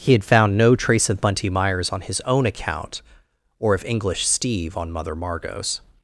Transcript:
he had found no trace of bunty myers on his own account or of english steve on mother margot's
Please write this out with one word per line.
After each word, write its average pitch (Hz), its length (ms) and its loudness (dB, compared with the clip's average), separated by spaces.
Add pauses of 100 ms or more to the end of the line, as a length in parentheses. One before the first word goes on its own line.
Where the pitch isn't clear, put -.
he - 120 4
had 107 100 4
found 107 340 4
no 117 180 6
trace 117 360 0
of 98 100 -2
bunty 101 260 0
myers 92 440 -2
on 98 100 -6
his - 200 -8
own 131 260 0
account - 560 -6 (540)
or 107 160 2
of 92 100 -2
english 98 420 -2
steve 90 520 -2
on 82 120 -6
mother 82 240 -6
margot's 87 680 -8 (220)